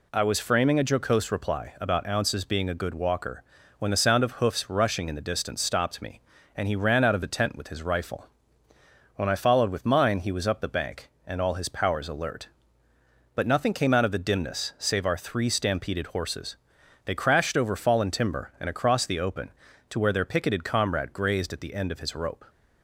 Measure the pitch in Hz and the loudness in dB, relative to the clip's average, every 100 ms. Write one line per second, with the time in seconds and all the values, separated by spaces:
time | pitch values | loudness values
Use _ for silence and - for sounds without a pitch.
0 | _ 107 107 104 - 117 131 147 139 135 | _ 0 2 2 2 4 6 4 2 0
1 | - 113 - 95 - 76 57 - 92 87 | 2 2 2 -4 -2 -4 -4 -8 0 0
2 | 95 104 104 104 90 98 92 85 92 82 | 0 -2 0 -2 -2 -2 -2 -2 -4 -2
3 | 87 90 - 62 _ - - _ 104 101 | -2 -2 -4 -10 _ -20 -20 _ -2 2
4 | 117 117 123 - 120 - - 95 110 - | 4 4 2 0 0 0 -4 0 2 0
5 | 85 73 80 87 - - - 92 87 - | -4 -6 -4 -4 -4 -4 -2 0 -2 -6
6 | 53 - _ - _ - 101 101 104 123 | -14 -16 _ -20 _ -6 -2 0 4 6
7 | 123 101 90 - 117 - - 78 82 87 | 4 2 -2 -2 -2 -2 -12 -8 -2 -2
8 | - - - _ _ _ _ _ _ _ | -2 -12 -14 _ _ _ _ _ _ _
9 | _ - 98 98 123 127 107 90 117 143 | _ -4 -2 2 4 4 4 0 2 4
10 | 131 98 98 90 95 107 82 87 67 - | 4 2 -2 -2 0 -2 -2 -4 -4 -10
11 | - _ - 90 92 87 87 - 98 80 | -20 _ -8 -2 -2 -2 -6 0 0 0
12 | 76 73 82 - - _ _ _ _ _ | -4 -6 -6 -8 -18 _ _ _ _ _
13 | _ _ _ - 101 143 220 - 139 123 | _ _ _ -2 2 2 2 0 2 4
14 | 113 95 92 98 71 - - - - 104 | 2 0 0 0 -2 -6 -8 -6 -2 0
15 | 92 87 - 117 120 - 107 90 - 87 | 0 -2 -4 -2 -2 0 0 0 -2 -4
16 | 80 92 82 - - - _ _ _ _ | -4 -6 -4 -6 -10 -14 _ _ _ _
17 | - 95 - 151 - 151 113 98 123 117 | -6 0 4 2 2 0 0 0 2 4
18 | 101 - 113 76 - _ 87 - 123 127 | 2 0 0 -2 -8 _ -8 0 2 2
19 | - 85 92 - 55 _ - - _ 117 | 0 0 -2 -4 -10 _ -20 -20 _ 0
20 | 107 95 90 165 160 98 - 113 104 82 | 2 2 0 0 0 -2 0 2 2 0
21 | 65 - 98 98 90 80 82 98 92 82 | -2 -2 0 2 -2 -6 -8 -4 -4 -4
22 | 78 76 82 - - _ _ _ | -8 -4 -6 -6 -18 _ _ _